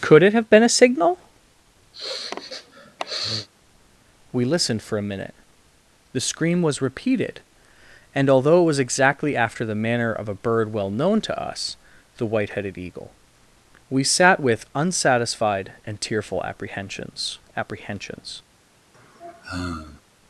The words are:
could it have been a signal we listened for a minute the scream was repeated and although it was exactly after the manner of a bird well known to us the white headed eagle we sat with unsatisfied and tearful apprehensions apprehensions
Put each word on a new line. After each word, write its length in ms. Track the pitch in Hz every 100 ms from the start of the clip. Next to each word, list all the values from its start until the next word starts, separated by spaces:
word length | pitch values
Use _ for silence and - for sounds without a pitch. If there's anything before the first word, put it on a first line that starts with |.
could 220 | - 156
it 100 | 190
have 160 | 226 220
been 140 | 214
a 60 | 240
signal 500 | - 254 269 339 359 - _ _ _ _ _ _ - - - - - - - - - - _ - - 110 113 104 _ _ _ _ _ _ _ _
we 120 | 123
listened 360 | 123 170 - 110
for 160 | - 107
a 60 |
minute 320 | 101 98 - _ _ _ _ _ _ _ _
the 80 | 131
scream 420 | - - 165 175
was 180 | 165 135
repeated 600 | 131 - 254 254 127 - _ _ _ _ - - _
and 140 | 139 139
although 300 | 135 143 175
it 60 | 165
was 120 | 139
exactly 580 | 127 - 131 143 151 123
after 280 | 117 -
the 100 | 113
manner 360 | 107 110 120 117
of 180 | - 107
a 60 |
bird 380 | 98 120 113 110
well 160 | 107 98
known 320 | 104 170 220
to 220 | - -
us 340 | - - - - - - _ -
the 100 | 113
white 240 | 110 104
headed 260 | - 98 90
eagle 360 | 90 - - _ _ _ _ _ _ - _
we 140 | 131
sat 380 | 135 - 180 190
with 240 | 135 110 -
unsatisfied 960 | 143 175 170 151 123 117 - 107 98 95 - -
and 140 | 101
tearful 420 | - 110 - 92
apprehensions 960 | - - 95 - 98 - - - - - _ -
apprehensions 840 | 110 107 - 101 - - - - _ _ _ _ _ _ _ _ - - - 90 90 82 76 71 _ _